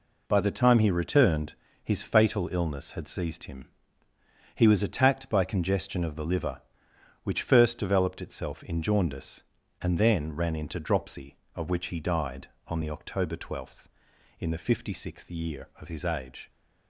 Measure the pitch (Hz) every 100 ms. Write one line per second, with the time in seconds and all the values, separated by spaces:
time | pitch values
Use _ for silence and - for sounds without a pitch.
0 | _ _ _ 101 98 - 123 117 107 87
1 | 85 143 110 78 76 - _ _ - 101
2 | - 110 107 104 87 90 82 71 - -
3 | 76 - 85 - - 67 65 _ _ _
4 | _ _ _ _ _ - 110 107 98 -
5 | 131 135 - 101 90 98 87 95 - 92
6 | 85 76 78 90 76 65 _ _ _ _
7 | _ _ - 95 - 123 120 - 95 98
8 | 92 - 90 - 78 71 - 82 80 104
9 | 82 69 - - _ _ _ _ 90 87
10 | 110 98 78 76 85 78 78 85 76 101
11 | - - 69 _ _ - 80 87 - 82
12 | 90 85 69 67 - _ - 82 76 76
13 | - 98 87 82 - 71 65 - - _
14 | _ _ _ _ 82 80 - 113 - -
15 | 85 - - 82 82 69 69 - - 80
16 | 85 78 65 - - _ _ _